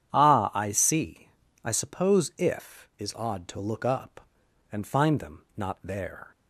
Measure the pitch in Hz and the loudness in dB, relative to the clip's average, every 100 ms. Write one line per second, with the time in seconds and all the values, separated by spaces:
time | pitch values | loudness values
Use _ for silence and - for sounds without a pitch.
0 | _ 127 147 131 98 101 104 104 - 156 | _ 4 6 6 4 -2 -2 0 0 0
1 | 87 - _ _ _ _ 117 110 - - | -4 -10 _ _ _ _ -4 -4 -6 -2
2 | 185 202 143 - 170 - - - - _ | 4 4 2 -2 -2 -2 -10 -20 -20 _
3 | 104 - 113 98 87 104 101 110 120 131 | -10 -6 -6 -6 -10 -8 -6 -2 -2 -2
4 | - - _ _ _ _ _ 104 101 135 | -6 -20 _ _ _ _ _ -10 -2 2
5 | 156 139 85 80 _ - 95 - 85 98 | 4 2 -4 -16 _ -8 -6 -6 -8 -6
6 | 85 - - _ | -8 -10 -20 _